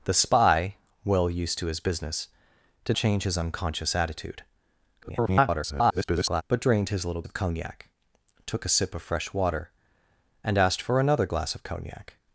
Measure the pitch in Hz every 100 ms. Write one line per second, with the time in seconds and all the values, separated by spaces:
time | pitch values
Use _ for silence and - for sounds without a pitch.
0 | - 92 - 123 104 82 92 - _ _
1 | 98 95 87 87 85 - 85 80 - 82
2 | 76 - - _ _ _ _ _ - 113
3 | 110 101 95 87 82 - 85 78 80 90
4 | 82 80 82 - - _ _ _ _ _
5 | - - 113 95 127 80 73 71 117 95
6 | - 85 - 85 - 123 135 107 98 98
7 | 87 85 80 - 92 82 82 - - _
8 | _ _ _ _ - - - - 95 82
9 | - 82 - 98 92 80 82 _ _ _
10 | _ _ _ _ - 98 92 - - 127
11 | 139 147 92 82 80 - - 85 82 -
12 | - _ _